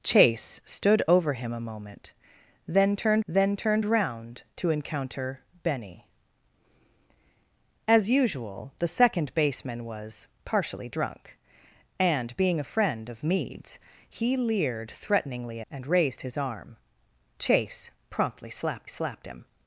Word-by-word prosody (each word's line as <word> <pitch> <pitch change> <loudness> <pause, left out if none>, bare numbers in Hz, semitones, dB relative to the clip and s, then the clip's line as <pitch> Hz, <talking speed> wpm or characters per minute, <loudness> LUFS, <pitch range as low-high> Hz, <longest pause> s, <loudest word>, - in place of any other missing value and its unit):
Chase 115 -1 +6
stood 210 +2 +4
over 170 -4 +5
him 120 -2 -6
a 120 - -6
moment, 110 -3 -10 0.5
then 195 +3 +4
turned 215 +1 +2
then 195 +3 +2
turned 215 0 +1
round 120 - -1
to 175 - -1
encounter 135 -4 -4 0.2
Benny. 120 - -4 1.8
As 225 -1 +5
usual, 135 - 0
the 170 - +1
second 175 - +3
baseman 130 -6 0
was 110 -1 -2 0.2
partially - - -2
drunk, - - -6 0.6
and 140 -10 +1
being 180 -4 +2
a 145 - -4
friend 125 - -1
of 115 +1 -12
Meade's, 180 +5 -3 0.3
he 245 +3 -1
leered 155 - -1
threateningly 125 - -2
and 135 -2 -10
raised 165 -6 +3
his 130 +1 -4
arm. 120 -4 -6 0.6
Chase - - +3 0.2
promptly - - -3
slapped - - -1
slapped - - -5
him. 60 -1 -13
145 Hz, 120 wpm, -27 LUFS, 120-195 Hz, 1.8 s, Chase